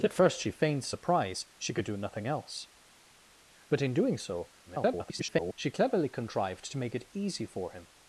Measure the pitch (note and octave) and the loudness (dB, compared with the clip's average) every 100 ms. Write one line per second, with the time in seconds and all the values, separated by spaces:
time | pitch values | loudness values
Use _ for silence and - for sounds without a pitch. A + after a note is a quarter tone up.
0 | - - F#3 - G#2 - D#3 C#3+ - - | 2 6 6 6 -4 2 2 2 -2 -4
1 | - F3 G2+ F#2 - - - A#2+ - G2+ | 2 4 2 -4 -10 -8 -2 -2 0 -2
2 | G2+ A2 G#2+ D3 - - - - - - | -4 -4 -2 -4 -4 -12 -14 -18 -20 -20
3 | - - - - - - - C3+ C3+ B2+ | -20 -20 -20 -20 -20 -20 -2 0 2 2
4 | B3+ C3 - F2 E2+ - - D3 A3+ A3+ | 2 0 -2 -6 -6 -14 -10 0 0 0
5 | - - - D#3 F#2+ - D3 - - G#3 | -6 -6 0 0 0 -4 -4 2 2 4
6 | C#3+ - A#2 A#2+ F#2+ - - C#3 A#2+ A#2 | 0 -2 -2 -2 -2 -4 -8 -6 -4 -4
7 | - G3+ G3+ - A2 - F2 F2+ E2+ - | -6 -4 -4 -4 -6 -4 -6 -8 -18 -20